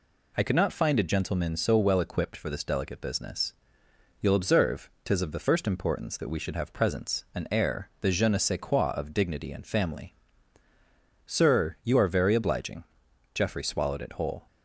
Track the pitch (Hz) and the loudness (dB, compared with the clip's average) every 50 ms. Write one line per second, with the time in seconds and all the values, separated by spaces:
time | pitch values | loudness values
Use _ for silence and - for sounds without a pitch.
0 | _ _ _ _ _ _ _ - 104 - 127 156 196 180 - - 170 156 143 113 | _ _ _ _ _ _ _ -4 -2 0 2 2 2 0 0 0 0 2 4 2
1 | 92 80 101 98 92 - 98 92 87 82 80 - - - 113 110 101 98 95 92 | 2 2 0 0 0 0 0 0 0 0 -2 -2 2 4 4 4 4 4 4 4
2 | 85 - - - 82 - - - - 80 73 73 - - 76 67 69 - - - | 2 0 0 -2 -2 -2 -6 -8 -6 -6 -6 -4 -2 -2 -2 -2 -2 -6 -8 -8
3 | - 65 - - 58 58 - - - - _ _ _ _ _ _ _ _ _ _ | -6 -6 -6 -6 -8 -8 -6 -6 -6 -6 _ _ _ _ _ _ _ _ _ _
4 | _ _ _ _ - 101 98 98 90 - 160 165 101 62 62 - - _ _ _ | _ _ _ _ 2 2 2 2 2 4 4 4 4 2 0 -6 -10 _ _ _
5 | _ - 104 87 90 80 78 85 - - 160 - - 113 92 87 - 87 73 - | _ -2 0 0 0 -4 -4 -2 2 2 2 2 2 -2 -2 0 0 -2 -2 -2
6 | 55 57 - - - 65 80 76 - - 80 82 76 - - - 113 107 73 64 | -4 -10 -8 -8 -6 -6 -6 -4 -6 -6 -4 -6 -6 -6 -2 0 0 0 0 -4
7 | - - - - _ _ _ 90 85 - 101 113 95 73 57 - - _ _ _ | -8 -8 -8 -10 _ _ _ -8 -6 -2 0 0 0 0 -2 -4 -10 _ _ _
8 | - 95 90 87 113 110 104 98 - - 95 87 - - 143 135 92 69 - - | -2 0 2 2 2 2 2 0 0 0 -2 -4 -2 -2 0 2 2 0 -2 -4
9 | 73 73 78 104 98 87 80 71 71 73 69 - - - - 107 95 82 73 - | -6 -4 -2 -2 0 0 -2 -6 -6 -8 -10 -12 -10 -4 -2 -2 -2 -2 -4 -8
10 | 64 - _ _ _ _ _ _ _ _ _ _ _ _ _ _ _ _ _ _ | -12 -16 _ _ _ _ _ _ _ _ _ _ _ _ _ _ _ _ _ _
11 | _ _ _ _ _ - - - 170 151 131 107 82 80 - _ _ 113 127 127 | _ _ _ _ _ -10 2 4 6 6 6 4 2 0 -4 _ _ 2 4 4
12 | 104 87 87 92 90 98 107 117 107 90 71 64 - - - - - _ _ _ | 4 4 4 4 4 4 4 4 2 0 0 -2 -4 -10 -12 -12 -16 _ _ _
13 | _ _ _ _ _ _ _ - 101 92 - 80 69 - - 78 71 71 71 71 | _ _ _ _ _ _ _ -2 -2 -2 -2 -6 -6 -4 -2 -2 -2 -2 -2 -4
14 | - - - - 85 73 - - _ _ _ _ | -8 -10 -6 -4 -4 -4 -4 -6 _ _ _ _